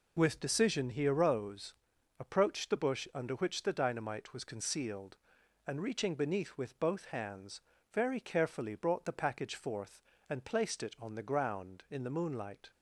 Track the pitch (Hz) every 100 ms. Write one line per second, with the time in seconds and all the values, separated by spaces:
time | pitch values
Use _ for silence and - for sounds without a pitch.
0 | _ - 160 - 143 - 220 147 127 117
1 | 143 139 170 117 101 101 - _ _ _
2 | _ _ - - 202 - - 202 143 131
3 | - 139 123 131 180 - - 170 131 117
4 | 110 107 - 123 - 113 - - 120 101
5 | 98 - _ _ _ _ - 139 220 247
6 | 202 143 147 196 - - 123 _ 160 190
7 | - 135 104 98 98 - _ _ _ -
8 | 247 262 - 170 160 - 113 104 170 180
9 | - - 147 - 131 - 139 107 98 -
10 | _ _ _ 139 - 220 226 - 110 -
11 | 113 107 107 143 127 98 92 92 - 143
12 | 123 151 170 127 101 98 - _